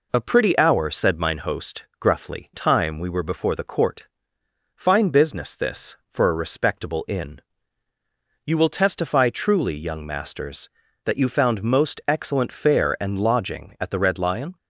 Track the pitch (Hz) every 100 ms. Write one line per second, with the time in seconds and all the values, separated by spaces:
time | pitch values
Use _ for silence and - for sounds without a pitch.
0 | _ 120 - 240 214 - 160 110 78 -
1 | 101 82 80 78 78 76 - - _ _
2 | 107 82 - 82 - - 160 127 80 78
3 | 90 87 82 90 104 80 - - 120 -
4 | - _ _ _ _ _ _ _ - 202
5 | 202 139 156 92 73 - 69 - - -
6 | _ - 98 82 82 - 113 - 87 80
7 | - 98 73 73 _ _ _ _ _ _
8 | _ _ _ _ - 160 160 - 196 -
9 | 160 139 127 - - 202 104 76 82 78
10 | 76 73 71 - 71 71 - _ _ _
11 | - 117 127 - 127 107 110 131 156 -
12 | - 156 - 139 123 - 151 139 76 -
13 | 101 98 107 120 92 73 - - 90 120
14 | 95 92 90 98 151 185